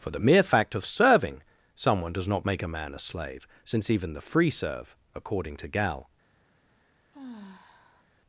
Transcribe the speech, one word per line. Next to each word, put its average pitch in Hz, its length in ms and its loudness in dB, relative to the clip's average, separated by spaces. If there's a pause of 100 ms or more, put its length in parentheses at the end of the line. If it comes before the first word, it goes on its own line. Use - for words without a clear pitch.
For - 80 -6
the 101 180 0
mere 180 140 8
fact 113 320 4
of 101 100 -4
serving 170 600 4 (320)
someone 90 360 0
does 90 160 -4
not 98 160 0
make 98 200 -2
a 82 100 -6
man 76 220 -8
a 71 40 -12
slave, 71 460 -10 (180)
since 110 280 -2
even 90 220 0
the 73 140 -14
free 165 220 2
serve, 65 460 -6 (180)
according 80 440 -6
to - 100 -12
Gal. 85 440 -4 (2250)